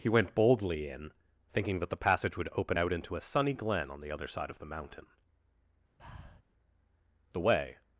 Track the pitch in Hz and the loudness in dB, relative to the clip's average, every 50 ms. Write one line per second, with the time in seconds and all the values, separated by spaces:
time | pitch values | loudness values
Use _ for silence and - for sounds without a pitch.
0 | - 117 107 117 101 - - 113 110 117 131 107 101 90 82 76 76 71 67 65 | 2 6 6 6 4 4 4 4 6 6 6 4 2 -2 -2 -4 -4 -6 -8 -10
1 | 76 78 _ _ _ _ _ _ _ _ - 117 101 104 95 87 85 - - - | -12 -14 _ _ _ _ _ _ _ _ -2 -2 0 0 0 -2 -2 -4 -6 0
2 | - 101 92 - - 90 - 95 85 - - - 95 - 92 85 87 87 90 82 | 4 4 4 4 2 -4 -2 -4 -6 -4 -2 -4 -2 0 0 0 2 2 0 -2
3 | - - 87 82 - - - 147 139 143 135 123 107 110 104 87 71 67 69 71 | -4 -6 -6 -6 -6 -2 0 0 2 2 -2 -2 -2 -2 0 -2 -2 -4 -8 -10
4 | 73 73 76 73 73 71 - - 80 76 - - 80 76 78 80 76 - - - | -8 -8 -6 -6 -8 -8 -6 -6 -6 -8 -8 -12 -12 -10 -8 -10 -10 -10 -14 -18
5 | - _ _ _ _ _ _ _ _ _ _ _ _ _ _ _ _ _ _ _ | -18 _ _ _ _ _ _ _ _ _ _ _ _ _ _ _ _ _ _ _
6 | - - - - - - - - _ _ _ _ _ _ _ _ _ _ _ _ | -20 -18 -16 -16 -18 -18 -20 -20 _ _ _ _ _ _ _ _ _ _ _ _
7 | _ _ _ _ _ _ - 90 85 110 110 78 71 64 62 - _ _ _ | _ _ _ _ _ _ -6 2 4 4 4 4 2 -4 -10 -18 _ _ _